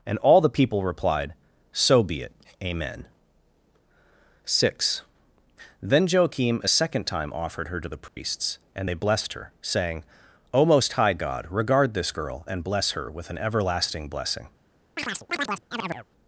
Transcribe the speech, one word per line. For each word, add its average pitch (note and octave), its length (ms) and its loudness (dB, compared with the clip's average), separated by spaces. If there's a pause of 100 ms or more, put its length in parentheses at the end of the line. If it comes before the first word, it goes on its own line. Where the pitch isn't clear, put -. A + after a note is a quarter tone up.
And G#2+ 140 -2
all D#3 220 8
the D#3 80 4
people A2 340 2
replied, D#2+ 500 0 (380)
So B2 320 4
be E2 180 -4
it, A#1 100 -12 (320)
Amen: E2 420 -6 (1400)
six - 580 0 (760)
Then C#3 260 4
Joachim C#3 560 2
a - 60 0
second D3+ 380 0
time D2+ 280 -4
offered D#2+ 340 -6
her E2+ 140 -4
to D#2 80 -8
the D#2 80 -8
priests, - 600 -8 (160)
and F#2+ 140 -4
they F2+ 60 -2
blessed G#2 400 0
her, - 180 -14 (100)
saying, E2+ 420 -2 (500)
O C#3 120 6
most D3 280 4
high G#2 200 2
God, D2 360 -4
regard A#2 440 2
this F2+ 180 -2
girl, D2 360 -8
and F#2 180 -6
bless G2 280 -2
her - 180 -8
with E2+ 200 -12
an E2+ 80 -8
everlasting F2+ 680 -2
blessing. C#2 400 -6 (1800)